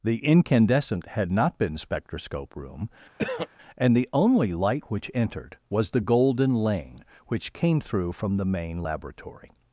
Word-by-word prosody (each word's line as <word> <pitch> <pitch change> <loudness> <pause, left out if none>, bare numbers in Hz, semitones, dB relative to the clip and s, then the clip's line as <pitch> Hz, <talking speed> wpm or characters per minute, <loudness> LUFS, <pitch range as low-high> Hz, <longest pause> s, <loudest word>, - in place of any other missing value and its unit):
The 115 +4 -1
incandescent 135 - +4
had 100 -4 -3
not 95 - +1
been 75 - -1
spectroscope 70 -2 -8
room, - - -10 0.9
and 125 -2 +5
the 125 +1 +2
only 220 - +4
light 100 - -1
which 105 -2 -5
entered 115 -3 -4
was 105 +2 -1
the 125 - +2
golden 130 +3 +3
lane, 100 - -2 0.2
which - - -5
came 165 -3 +1
through 90 -9 -3
from 100 0 -3
the 100 - -2
main 85 -2 -4
laboratory. 80 -2 -9
110 Hz, 150 wpm, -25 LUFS, 90-130 Hz, 0.9 s, and